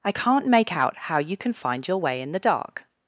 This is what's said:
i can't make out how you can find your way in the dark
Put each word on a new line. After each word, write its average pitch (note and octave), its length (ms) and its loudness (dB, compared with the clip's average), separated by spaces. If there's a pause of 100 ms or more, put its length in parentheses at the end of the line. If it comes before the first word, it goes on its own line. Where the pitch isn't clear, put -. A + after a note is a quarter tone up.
i G3+ 80 0
can't C4 380 2
make A3+ 260 4
out C3+ 240 0
how D#3 220 -2
you D#3+ 180 -2
can A#3+ 160 -4
find B2+ 340 -4
your F#3 120 0
way C3 220 -2
in C#3 120 -8
the F#3 60 -4
dark - 460 -2 (220)